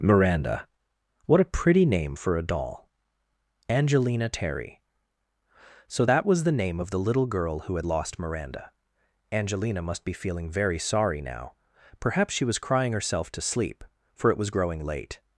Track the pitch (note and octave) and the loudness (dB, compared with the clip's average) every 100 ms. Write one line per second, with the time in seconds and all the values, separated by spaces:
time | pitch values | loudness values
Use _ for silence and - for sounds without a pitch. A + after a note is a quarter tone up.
0 | F#2+ G2+ F#2 E2+ C2 A1 - _ _ _ | 6 6 6 2 -2 -4 -8 _ _ _
1 | _ _ - E3 F3+ - E3+ F3 F3 F#2 | _ _ 4 4 4 2 4 6 6 4
2 | D2 C#2+ - E2+ E2+ E2 B1+ - _ _ | 0 -4 0 0 0 -4 -4 -10 _ _
3 | _ _ _ _ _ _ - B2 C#3+ C#3 | _ _ _ _ _ _ -2 0 4 4
4 | B2 A#2+ A#2 - E2+ C#2 A1 - _ _ | 2 0 -2 -2 -4 -4 -8 -16 _ _
5 | _ _ _ _ _ _ - - _ - | _ _ _ _ _ _ -20 -20 _ 0
6 | A#2+ C#3 G3+ F3 D#3+ C#3 F#2+ E2+ F2+ F#2+ | 4 4 4 2 2 2 0 -2 -4 -2
7 | F#2+ B2+ C3 G2 E2 D#2 - F2 E2+ D#2+ | 0 0 0 0 -2 -4 -4 -4 -2 -2
8 | D2+ - E2 D#2+ C#2 - - _ _ _ | -4 -8 -8 -6 -8 -12 -14 _ _ _
9 | _ _ _ G#2+ G2+ G2+ A2+ F#2+ E2+ E2+ | _ _ _ -4 -2 -2 -2 -2 -4 -6
10 | - F2 F#2+ F2 E2 F2+ G2+ E2 - G#2+ | -6 -6 -6 -6 -4 0 0 -2 -2 0
11 | G#2+ D2 C2 A#1+ B1 _ _ _ - - | 0 -2 -8 -10 -14 _ _ _ -20 -4
12 | B2 F3+ G3+ - B2 A2 - C3 B2+ A2 | -2 0 -2 0 -2 -2 0 0 0 -2
13 | - F2 E2 - - B2 F#2+ - - _ | -2 -4 -4 -8 -4 -2 -4 -6 -20 _
14 | _ _ A#2+ - G#2 G2+ F2+ D#2+ D2+ D2 | _ _ 2 2 0 0 0 -2 -6 -6
15 | G#1 - _ | -8 -16 _